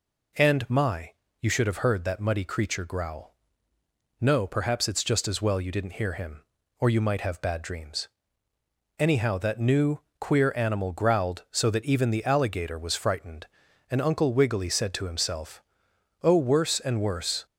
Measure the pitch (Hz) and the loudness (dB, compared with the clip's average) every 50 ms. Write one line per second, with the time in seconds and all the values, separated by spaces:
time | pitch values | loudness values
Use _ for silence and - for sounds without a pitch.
0 | _ _ _ _ _ _ _ - 147 147 147 139 120 - 123 135 147 127 95 82 | _ _ _ _ _ _ _ 4 6 6 6 4 0 0 2 2 2 2 0 -4
1 | 82 - _ _ _ _ _ _ - 110 - - 120 104 92 - - 127 110 92 | -8 -12 _ _ _ _ _ _ -2 0 0 2 0 0 0 0 0 0 0 2
2 | 87 92 92 - 104 107 110 104 90 - - - 107 - - - 87 82 95 90 | -2 -4 -4 -2 -2 -2 0 -2 -2 -4 -2 -2 -2 -2 -2 -8 -8 -6 -6 -6
3 | 85 80 78 76 - - _ _ _ _ _ _ _ _ _ _ _ _ _ _ | -6 -6 -8 -12 -16 -18 _ _ _ _ _ _ _ _ _ _ _ _ _ _
4 | _ _ _ _ 117 131 151 127 101 90 - 107 90 113 120 120 - - 101 - | _ _ _ _ 2 2 2 2 0 -2 -4 -4 -2 -2 -2 -2 -2 -4 -2 -4
5 | - - 120 - - 110 98 - 107 107 98 95 92 92 90 101 92 95 - - | 0 0 0 0 0 -4 -4 0 0 0 0 0 -2 -2 -4 -4 -4 -6 -6 -6
6 | 113 98 87 - 92 78 76 73 _ _ _ _ _ _ _ _ 131 120 113 110 | -4 -4 -4 -6 -8 -10 -12 -16 _ _ _ _ _ _ _ _ 2 2 4 4
7 | 107 107 101 98 - 98 87 - - 90 85 80 82 - 87 82 78 73 73 - | 2 2 0 -2 -2 -4 -6 -4 -4 -4 -4 -4 -6 -10 -10 -12 -12 -10 -10 -10
8 | - _ _ _ _ _ _ _ _ _ _ _ _ _ _ _ _ _ _ - | -10 _ _ _ _ _ _ _ _ _ _ _ _ _ _ _ _ _ _ 0
9 | 151 160 156 117 101 117 98 92 104 107 110 120 113 123 135 143 147 147 147 - | 2 2 4 2 2 0 0 0 0 -2 -2 0 2 2 4 4 4 2 0 -4
10 | _ _ _ _ - - 151 143 135 135 - 120 117 110 107 101 95 92 87 - | _ _ _ _ -2 2 4 4 4 2 2 0 -2 0 0 -2 -2 -4 -2 2
11 | 101 113 113 104 92 90 90 - - _ - - - 117 104 113 - 147 135 127 | 2 4 4 4 2 -2 -4 -6 -12 _ -4 0 0 2 0 0 0 0 2 2
12 | 131 117 110 110 - 127 139 147 139 110 95 92 85 82 82 80 82 85 - - | 2 2 0 0 0 0 2 2 2 0 -2 -4 -4 -4 -6 -8 -4 -6 -6 0
13 | - 110 95 92 - 90 80 87 - _ _ _ _ _ _ _ _ _ 123 127 | 0 0 -2 0 -6 -14 -14 -14 -16 _ _ _ _ _ _ _ _ _ -2 0
14 | 135 156 160 - 160 135 117 131 139 123 117 98 92 87 - - 113 98 92 - | 0 0 2 2 2 2 4 4 4 4 2 -2 -2 -2 -2 -2 -2 -4 -4 -6
15 | 98 87 82 80 - - 87 78 80 - - - _ _ _ _ _ _ _ _ | -6 -6 -4 -4 -4 -4 -4 -8 -10 -12 -16 -20 _ _ _ _ _ _ _ _
16 | _ _ _ _ - 165 180 175 135 120 139 156 165 - - - - 135 120 107 | _ _ _ _ 2 4 4 4 4 2 2 2 2 0 -4 -2 -2 -2 -2 0
17 | 104 104 90 85 - - - - - _ _ | 0 -2 -2 -2 -4 -6 -6 -6 -8 _ _